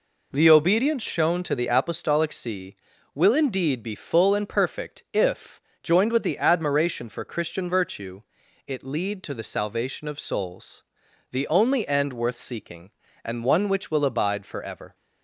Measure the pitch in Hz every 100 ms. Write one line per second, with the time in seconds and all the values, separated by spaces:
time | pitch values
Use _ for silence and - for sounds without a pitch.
0 | _ _ _ 135 160 156 156 214 277 285
1 | - - 160 175 180 131 123 123 - 160
2 | - 151 156 - 123 101 92 _ _ _
3 | _ 135 180 277 294 190 165 127 110 104
4 | - 165 190 202 208 - 180 - 85 -
5 | _ 208 170 90 - - _ _ - 170
6 | 214 226 180 147 151 170 156 143 170 -
7 | 117 - 107 - 170 - 180 185 175 -
8 | 95 95 _ _ _ _ - 131 131 147
9 | 190 202 - 123 107 117 104 113 127 -
10 | 151 143 - 117 92 95 - - _ _
11 | _ _ _ 127 143 170 240 269 185 143
12 | 143 123 117 - - 117 - 85 90 _
13 | _ _ 113 120 117 165 208 190 - 156
14 | 143 117 104 101 98 104 98 95 90 _
15 | _ _